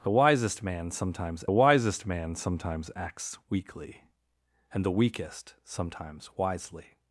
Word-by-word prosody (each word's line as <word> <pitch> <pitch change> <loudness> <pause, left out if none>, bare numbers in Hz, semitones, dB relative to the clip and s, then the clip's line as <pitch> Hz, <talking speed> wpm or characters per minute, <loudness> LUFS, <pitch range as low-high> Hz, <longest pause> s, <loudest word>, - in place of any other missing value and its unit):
The - - -1
wisest 120 -3 +5
man 85 -3 -5
sometimes 85 -2 -5
wisest 115 -3 +6
man 85 -3 -4
sometimes 85 -2 -5
acts - - -8
weakly, 95 -2 -7 0.7
and 95 - -2
the 95 - +2
weakest 115 +5 -1
sometimes 80 -3 -9
wisely. 95 -2 -5
95 Hz, 120 wpm, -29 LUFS, 85-105 Hz, 0.7 s, wisest